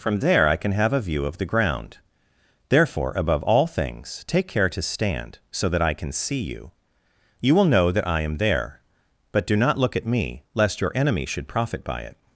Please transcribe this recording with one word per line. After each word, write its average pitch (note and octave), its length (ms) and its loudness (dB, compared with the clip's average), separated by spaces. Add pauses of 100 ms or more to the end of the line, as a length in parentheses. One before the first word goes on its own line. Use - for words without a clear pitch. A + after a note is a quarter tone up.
"From G#2+ 160 0
there A#2+ 300 4
I D#2 80 4
can G2+ 160 -4
have G#2+ 220 2
a C#3 60 0
view D#2 260 -2
of C#2+ 120 -6
the G2 80 -4
ground; D2+ 540 -2 (680)
therefore, B2+ 460 2
above D#2+ 280 0
all B2+ 240 2
things, B1 580 -8
take F#3 220 -2
care G2 200 0
to - 140 -4
stand B1 560 -4 (140)
so - 180 -2
that E2 140 2
I D#2 100 2
can D2 180 -6
see C3+ 300 -4
you; A#1 300 -10 (680)
you B2+ 140 4
will G3 120 6
know F#2+ 260 6
that F#2 160 -2
I E2 140 0
am D#2 180 -2
there, C#2+ 420 -2 (500)
but G2+ 140 2
do G#2 100 2
not A#2+ 220 2
look B2+ 180 0
at A2+ 120 -2
me, D#2 340 -2 (140)
lest G#2+ 260 0
your F#2 140 0
enemy A#2+ 320 0
should C#2+ 200 -8
profit A#2 360 -4
by A#1 180 -6
it." A#1 160 -14 (180)